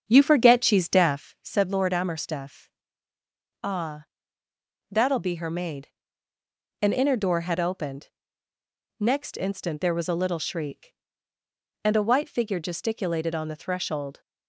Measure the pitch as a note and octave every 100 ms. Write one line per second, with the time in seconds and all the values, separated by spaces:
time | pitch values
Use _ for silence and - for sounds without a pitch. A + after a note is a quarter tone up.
0 | _ A#3+ C#4+ C#4+ A#3 A#3+ - G3 E3+ F#3
1 | E3 C#3+ - _ - - F#3 F#3+ F#3 F3+
2 | F#3 D#3+ - D3 C#3 - _ _ _ _
3 | _ _ _ _ _ _ G3+ F#3 D#3+ D3+
4 | - _ _ _ _ _ _ _ _ G#3
5 | C4 C4 F3+ E3+ E3 E3+ F3 C#3+ C3+ _
6 | _ _ _ _ _ _ _ _ G#3 G#3
7 | C#4 B3 F#3 E3+ E3+ E3+ F3 F#3 C#3+ C3+
8 | - _ _ _ _ _ _ _ _ _
9 | G#3 C#4+ - - G3 G3 F3 D3+ F3+ E3+
10 | E3 E3+ F#3 E3+ - F3 D3+ - - _
11 | _ _ _ _ _ _ _ _ G#3+ G#3+
12 | G#3 B3 - - A3+ F3+ E3+ E3+ - A3
13 | F3+ E3 D#3+ D#3+ D#3 D#3 - F3+ - D3+
14 | C#3+ C#3+ _ _